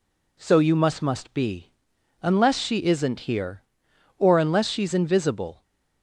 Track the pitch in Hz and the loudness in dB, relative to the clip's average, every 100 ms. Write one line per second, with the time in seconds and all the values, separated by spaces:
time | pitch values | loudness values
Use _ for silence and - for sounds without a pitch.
0 | _ _ _ _ - 165 156 160 160 - | _ _ _ _ 2 4 4 2 0 0
1 | 147 127 - - 120 90 - _ _ _ | -4 -6 -8 -4 -4 -6 -14 _ _ _
2 | _ _ 170 190 240 269 - 220 170 160 | _ _ -2 2 2 0 -4 -2 0 0
3 | 139 117 - 110 90 98 _ _ _ _ | -2 -4 -4 -4 -4 -10 _ _ _ _
4 | _ _ 190 170 156 180 214 - 190 180 | _ _ 4 4 2 0 -2 -4 -2 -2
5 | 165 185 156 101 85 - _ _ _ _ | 0 0 0 -4 -10 -12 _ _ _ _